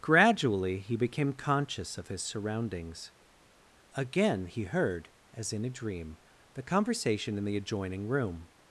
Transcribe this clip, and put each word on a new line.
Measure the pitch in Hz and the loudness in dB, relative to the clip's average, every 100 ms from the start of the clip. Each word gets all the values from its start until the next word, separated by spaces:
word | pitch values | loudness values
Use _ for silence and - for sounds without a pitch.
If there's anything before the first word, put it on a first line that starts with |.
Gradually | - 160 214 220 135 98 92 95 | 8 8 8 8 2 4 2 -2
he | 98 | -2
became | 117 123 - 139 | 0 0 2 -2
conscious | 135 - 139 143 - - - | 0 0 2 0 -4 -8 -10
of | 87 | -8
his | 92 | -8
surroundings. | - 110 104 110 117 92 82 80 - - - - - _ - - - | -6 -4 -2 -2 -2 -4 -8 -12 -16 -20 -20 -20 -20 _ -20 -20 -12
Again | - 131 175 214 107 90 | -8 -4 2 2 2 -2
he | - | -6
heard, | 104 170 135 87 - - - | -2 2 2 0 -8 -20 -18
as | - 110 | -10 -6
in | 107 | -4
a | 120 | -4
dream, | 127 110 90 80 78 - - - | -6 -6 -6 -8 -14 -20 -20 -16
the | - | -14
conversation | - 185 214 226 123 107 - 104 | -2 0 0 -2 0 0 -2 -2
in | |
the | 101 | 0
adjoining | 101 98 107 95 95 104 | -2 -2 -4 -2 -4 -2
room. | 139 110 85 82 _ _ | 0 0 -4 -12 _ _